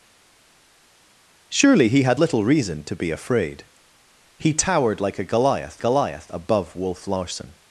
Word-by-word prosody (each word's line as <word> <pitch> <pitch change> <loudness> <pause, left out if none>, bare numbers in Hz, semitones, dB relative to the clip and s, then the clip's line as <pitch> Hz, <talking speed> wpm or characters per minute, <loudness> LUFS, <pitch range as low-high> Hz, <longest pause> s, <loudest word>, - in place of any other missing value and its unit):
Surely 275 -2 +6
he 140 0 +4
had 125 +4 +1
little 145 -11 +2
reason 100 - 0
to - - -8
be - - -5
afraid. 70 0 -3 0.7
He 155 - +1
towered 150 - +1
like 100 0 -3
a 100 - -4
Goliath 120 +9 -1
Goliath 130 +3 -2
above 90 +1 -3
Wolf 90 +1 -7
Larsen. 95 -3 -6
110 Hz, 130 wpm, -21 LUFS, 90-140 Hz, 0.7 s, Surely